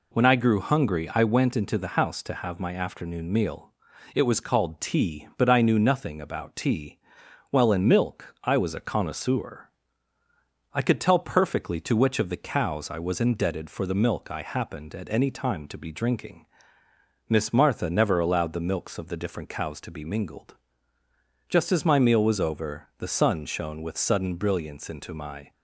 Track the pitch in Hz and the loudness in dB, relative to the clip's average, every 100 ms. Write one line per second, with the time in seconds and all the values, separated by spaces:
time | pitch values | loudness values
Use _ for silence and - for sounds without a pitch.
0 | _ - 127 131 120 104 - 156 127 85 | _ 4 6 6 4 2 2 2 2 0
1 | 82 113 113 120 127 120 95 104 90 - | 0 2 4 4 2 0 -2 -2 -2 -2
2 | 107 - - 87 - 87 90 90 90 - | -2 -4 -10 -8 -8 -6 -6 -4 -6 -6
3 | 85 85 82 107 95 71 - _ _ - | -8 -6 0 0 0 -4 -14 _ _ -20
4 | - - 127 113 - 120 87 80 - 170 | -6 0 2 0 2 2 2 -4 -2 0
5 | 98 76 - - 123 123 113 110 110 127 | 0 -2 -14 0 4 6 6 4 4 0
6 | - 76 73 78 76 - 147 90 73 - | -4 -10 -8 -10 -10 -4 -2 -2 -4 -16
7 | _ - - - _ 131 120 95 98 202 | _ -20 -20 -20 _ 2 4 4 6 4
8 | 82 - - _ - 139 85 78 - 110 | 2 -6 -20 _ 0 2 0 -4 -4 -2
9 | 85 - - 127 - - - _ _ _ | -2 -2 -2 -2 -4 -14 -20 _ _ _
10 | _ _ _ _ _ _ _ 143 127 147 | _ _ _ _ _ _ _ -2 0 2
11 | - 180 - - 185 104 - 82 - 110 | 4 2 4 0 2 -2 -2 -6 0 2
12 | 131 - 92 90 - 147 107 76 73 80 | 2 0 -4 -4 -4 -2 -2 -4 -8 -6
13 | 85 90 120 110 95 80 78 - 92 95 | -4 0 0 0 -2 -2 -10 -6 -2 2
14 | 117 87 - 78 78 127 120 78 78 82 | 2 0 -6 -10 -6 -6 -6 -10 -12 -12
15 | 90 110 139 - 131 90 73 78 80 78 | -4 0 0 -2 -4 -4 -8 -10 -10 -4
16 | 120 117 - - _ _ _ _ _ _ | -2 -2 -6 -18 _ _ _ _ _ _
17 | _ _ _ 110 - 117 147 - 82 87 | _ _ _ 2 4 2 2 2 -2 2
18 | 107 90 85 90 85 82 85 95 - - | 2 2 2 0 0 -2 -2 -2 -4 -12
19 | 82 85 87 - 76 - 80 76 - 82 | -8 -8 -8 -8 -10 -6 -6 -8 -12 -10
20 | 76 110 98 - - _ _ _ _ _ | -6 -4 -4 -10 -18 _ _ _ _ _
21 | _ _ _ _ _ 175 - 175 170 143 | _ _ _ _ _ 0 2 0 2 4
22 | 120 113 110 98 82 78 78 76 _ _ | 6 4 4 2 -2 -2 -6 -8 _ _
23 | 90 - 143 85 76 - 80 78 80 - | -8 0 0 0 -6 -6 -6 -6 -8 -6
24 | - 104 92 87 104 92 78 71 - 80 | -2 0 0 -2 0 -2 -4 -12 -12 -12
25 | - 80 76 71 71 _ | -10 -10 -10 -12 -18 _